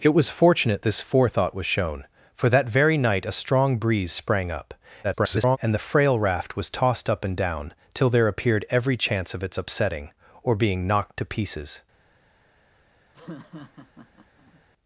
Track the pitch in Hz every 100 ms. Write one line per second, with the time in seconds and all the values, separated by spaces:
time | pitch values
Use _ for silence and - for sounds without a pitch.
0 | 151 151 - - 170 170 117 98 113 -
1 | - 131 123 - 90 95 92 - 85 71
2 | - _ _ - 127 123 127 117 156 156
3 | 123 98 101 - - 131 135 123 113 110
4 | 90 - - 104 87 78 - - - -
5 | 101 95 101 110 123 131 113 107 - 151
6 | 143 120 104 87 - - 95 - 127 120
7 | - 107 98 90 92 78 73 - _ -
8 | 131 120 110 - 123 107 - 127 127 123
9 | - 101 90 92 92 - 85 - 101 78
10 | 73 _ _ - 127 107 110 92 90 104
11 | - - - - 101 - 73 - _ _
12 | _ _ _ _ _ _ _ _ _ _
13 | _ - - 147 - 160 143 - 123 -
14 | - _ _ _ _ _ _ _